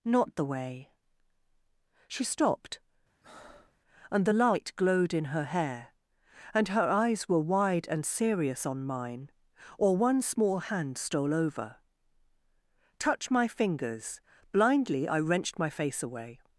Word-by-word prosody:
Not 245 +1 +2
the 155 - -1
way" 130 -1 -8 1.2
She 265 - -4
stopped, 295 +5 0 1.3
and 200 -2 +2
the 215 - +4
light 225 -2 +3
glowed 185 -2 +2
in 160 -1 0
her 150 +1 -3
hair 145 -9 -4 0.6
and 220 -2 +3
her 225 +4 +2
eyes 220 -1 +1
were 175 -3 +4
wide 185 +1 +1
and 155 -1 -3
serious 170 - 0
on 135 0 -5
mine 130 +1 -7 0.5
or 195 -3 +4
one 255 +5 +3
small 210 -6 +1
hand 165 - -4
stole 145 -2 -1
over 160 -2 -2 1.2
touch 300 -2 0
my 245 -2 +4
fingers. 140 - -3 0.3
Blindly, 220 - +3
I 155 - 0
wrenched 175 +5 0
my 160 -2 0
face 145 -2 -4
away. 115 0 -10
170 Hz, 130 wpm, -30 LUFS, 140-215 Hz, 1.3 s, the